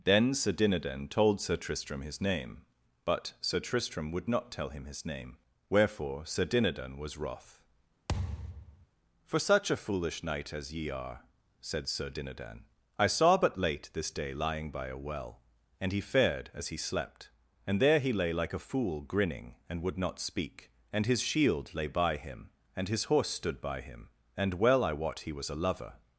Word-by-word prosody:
Then 110 +8 +7
Sir 135 - +3
Dinadan 75 -10 +1
told 105 0 +5
Sir - - +1
Tristram 75 -2 -5
his 75 0 -8
name, 95 -3 -2 0.4
but - - 0
Sir - - +1
Tristram 115 -11 -2
would 90 +1 -4
not 120 - 0
tell - - -5
him 70 -3 -12
his 70 -2 -9
name, 65 -1 -8 0.3
wherefore 100 -9 +3
Sir 90 - 0
Dinadan 90 - +1
was 75 0 -8
wroth. - - -9 1.6
For 160 - +1
such 200 +3 +5
a 150 - +3
foolish 90 -7 -3
knight 75 -2 -4
as 75 0 -7
ye 80 -2 -4
are, 65 -2 -8 0.4
said - - -4
Sir 70 - -2
Dinadan, 70 -3 -10 0.3
I - - +7
saw 175 +4 +7
but 190 - +3
late 80 -6 -1
this - - -3
day 70 -1 -5
lying 80 +1 -2
by 65 -2 -6
a 65 - -8
well, 70 -2 -8 0.4
and 95 -1 -1
he 100 +1 0
fared - - +3
as - - -5
he - - -6
slept; - - -4 0.3
and 100 0 +1
there 150 +4 +8
he 130 -2 +1
lay 90 -5 +1
like 85 0 -2
a - - -4
fool 120 - -2
grinning, 75 -6 -2
and 85 0 -5
would 95 +1 -3
not 90 -2 -2
speak, - - -5 0.2
and 105 0 +1
his 125 -2 +4
shield 130 - +2
lay 80 -2 -2
by 80 +1 +2
him, - - -13 0.3
and 95 +1 -3
his 110 -1 +1
horse - - +4
stood - - -3
by - - -4
him; - - -14 0.3
and 95 -1 0
well 125 +6 +6
I 75 - +2
wot 75 -1 -3
he 80 - -7
was 70 0 -5
a 70 - -5
lover. 90 +2 -2
85 Hz, 185 wpm, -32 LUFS, 75-105 Hz, 1.6 s, there